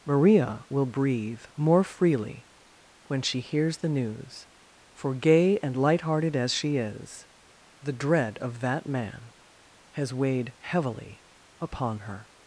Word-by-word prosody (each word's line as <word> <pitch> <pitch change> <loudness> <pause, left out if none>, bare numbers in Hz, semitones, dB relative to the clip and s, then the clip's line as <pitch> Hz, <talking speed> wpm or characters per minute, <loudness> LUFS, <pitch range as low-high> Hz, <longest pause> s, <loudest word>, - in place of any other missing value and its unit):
Maria 145 - +4
will 140 0 +1
breathe 120 -4 -2 0.2
more 165 +5 +5
freely 160 - -1 0.6
when 135 -2 -2
she 130 0 -1
hears 155 +4 -1
the 165 - -3
news, 130 -2 -5 0.5
for, 140 - -4
gay 165 +9 +5
and 140 -4 -4
light 150 +6 +3
hearted 160 -1 0
as 125 -1 +1
she 150 -2 0
is, 110 -5 -7 0.5
the 145 +1 -5
dread 140 -4 0
of 120 -3 -8
that 130 +2 -2
man 120 -3 -7 0.6
has 140 -3 -5
weighed 130 -2 -1
heavily 155 -10 -5 0.4
upon 125 -9 -5
her." 105 +1 -14
135 Hz, 135 wpm, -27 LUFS, 120-155 Hz, 0.6 s, more